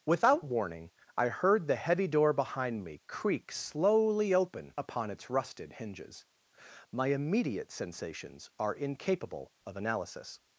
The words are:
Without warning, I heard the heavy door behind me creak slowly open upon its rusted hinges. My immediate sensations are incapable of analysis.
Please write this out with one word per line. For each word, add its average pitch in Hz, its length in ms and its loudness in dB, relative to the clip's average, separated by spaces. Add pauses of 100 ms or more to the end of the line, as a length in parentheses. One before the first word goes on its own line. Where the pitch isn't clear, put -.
Without 170 400 6
warning, 92 460 -2 (260)
I 123 140 2
heard 180 380 4
the 139 80 4
heavy 175 320 0
door 151 260 4
behind 127 500 -2
me 80 220 -10
creak - 460 -2
slowly 214 840 2
open 180 420 0
upon 117 360 -4
its - 180 -10
rusted 123 440 -2
hinges. 98 520 -12 (680)
My 127 180 -2
immediate 143 600 0
sensations 82 880 -8
are 107 160 0
incapable 139 800 -4 (140)
of 95 100 -12
analysis. 98 640 -4 (200)